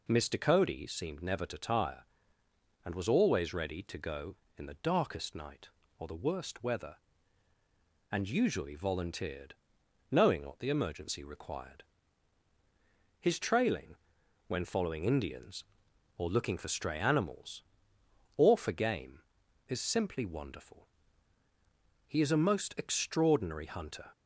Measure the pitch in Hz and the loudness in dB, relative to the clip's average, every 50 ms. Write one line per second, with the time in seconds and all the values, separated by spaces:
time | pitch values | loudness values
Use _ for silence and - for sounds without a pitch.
0 | _ - 117 120 - - - - - - 160 190 185 - 67 65 - - - - | _ 4 2 2 4 2 -2 0 4 4 6 6 6 2 0 -6 -8 -8 -8 -6
1 | 90 80 73 71 87 92 95 95 90 - - - - - 117 113 92 69 65 65 | -6 -6 -6 -4 -2 -2 0 -2 -2 -6 -6 -10 -2 0 2 2 2 0 -4 -10
2 | - _ _ _ _ _ _ _ _ _ _ _ _ _ _ _ _ 87 85 92 | -18 _ _ _ _ _ _ _ _ _ _ _ _ _ _ _ _ -8 -6 -2
3 | 87 101 123 165 214 190 127 92 85 80 - 87 80 76 76 87 - - - 80 | 0 2 4 4 4 4 4 2 0 0 -2 -4 -4 -4 -6 -10 -10 -10 -12 -8
4 | - 82 76 73 73 95 - _ _ _ _ - 73 71 71 - - 160 180 180 | -6 -6 -6 -6 -6 -10 -12 _ _ _ _ -12 -12 -12 -10 -6 -4 0 0 0
5 | 151 - - 80 - - - 82 76 71 71 - - - _ _ _ _ _ _ | 0 -2 -6 -10 -10 -8 -10 -10 -12 -12 -14 -18 -20 -20 _ _ _ _ _ _
6 | 82 78 82 82 107 147 185 190 160 - - - - 120 120 98 - 73 78 _ | -12 -10 -10 -4 -4 -2 -2 -2 -8 -10 -12 -6 -4 -4 -4 -4 -4 -12 -14 _
7 | _ _ _ _ _ _ _ _ _ _ _ _ _ _ _ _ _ _ _ _ | _ _ _ _ _ _ _ _ _ _ _ _ _ _ _ _ _ _ _ _
8 | _ _ - 101 98 92 123 196 247 208 - 98 71 69 73 78 92 98 92 92 | _ _ -2 0 0 0 2 2 2 2 2 -2 -4 -6 -8 -2 -2 0 0 0
9 | 87 87 80 - 95 80 69 69 69 - - _ _ _ _ _ _ _ _ _ | -2 -4 -4 -4 -6 -6 -6 -10 -14 -16 -18 _ _ _ _ _ _ _ _ _
10 | _ _ 131 160 214 190 98 73 71 69 - _ - 131 147 147 120 82 76 - | _ _ 4 6 6 6 4 2 -2 -10 -10 _ -2 0 0 2 0 0 -2 -6
11 | - - - - 71 71 73 _ - - 78 67 64 65 67 - - _ _ _ | -8 -8 -8 -8 -8 -12 -12 _ -8 -8 -8 -8 -8 -12 -18 -20 -20 _ _ _
12 | _ _ _ _ _ _ _ _ _ _ _ _ _ _ _ _ _ _ _ _ | _ _ _ _ _ _ _ _ _ _ _ _ _ _ _ _ _ _ _ _
13 | _ _ _ _ - 175 170 - - - 226 240 254 214 107 76 - - - _ | _ _ _ _ 0 0 0 0 0 2 4 4 6 4 2 0 -4 -14 -20 _
14 | _ _ _ _ _ _ _ _ _ _ 92 87 87 - - 98 90 82 80 78 | _ _ _ _ _ _ _ _ _ _ 0 0 0 0 0 0 0 2 0 0
15 | 82 113 139 139 107 76 64 62 62 - - - - _ _ _ _ _ _ _ | 2 2 2 2 2 0 -4 -8 -12 -12 -14 -14 -14 _ _ _ _ _ _ _
16 | _ _ _ - 90 85 92 117 - - 98 - - - - - - 92 76 78 | _ _ _ -4 -2 2 2 2 2 0 -4 -4 -4 -6 -6 -2 -2 -4 -2 0
17 | 95 123 147 143 98 71 64 - - - - - _ _ _ _ _ _ _ _ | 2 2 2 2 0 -2 -8 -12 -14 -16 -16 -16 _ _ _ _ _ _ _ _
18 | _ _ _ _ _ _ _ - 147 202 233 - - 113 87 - 107 113 107 78 | _ _ _ _ _ _ _ 6 8 8 8 6 2 -4 0 0 0 0 0 -2
19 | 65 65 65 - _ _ _ _ _ _ _ _ _ - 131 - - - - 233 | -6 -12 -18 -20 _ _ _ _ _ _ _ _ _ -6 -6 -4 -2 0 0 0
20 | 220 185 - - 117 92 80 78 71 69 67 - - - - - - _ _ _ | 0 0 -2 -4 -4 -4 -4 -8 -8 -8 -12 -14 -18 -18 -20 -20 -20 _ _ _
21 | _ _ _ _ _ _ _ _ _ _ _ _ _ _ _ _ _ _ _ _ | _ _ _ _ _ _ _ _ _ _ _ _ _ _ _ _ _ _ _ _
22 | _ _ - 151 151 135 160 156 156 190 208 196 - - - - - - - - | _ _ 2 2 4 4 4 4 6 4 4 2 0 -6 -6 -8 -4 -2 -2 -2
23 | - - - 156 160 160 151 110 104 82 78 76 80 - - 92 80 73 - - | -2 0 2 4 6 6 6 6 4 -2 -4 -6 -8 -6 -6 -8 -8 -8 -10 -12
24 | - - - _ _ | -14 -16 -20 _ _